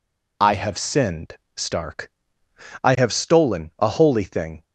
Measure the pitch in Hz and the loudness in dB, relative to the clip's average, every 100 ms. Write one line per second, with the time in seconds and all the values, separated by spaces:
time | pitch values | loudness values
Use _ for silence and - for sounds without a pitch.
0 | _ _ _ _ 104 104 104 92 - 147 | _ _ _ _ 2 2 -4 -6 -4 0
1 | 110 82 87 - _ - - 90 78 - | 0 -4 -12 -20 _ -12 -6 -6 -6 -14
2 | - _ _ _ _ _ - - - 123 | -18 _ _ _ _ _ -20 0 2 4
3 | 120 - - 165 147 87 78 _ 107 - | 2 0 2 2 4 -2 -8 _ -2 4
4 | 160 117 98 98 82 78 _ | 4 4 -2 -6 -6 -10 _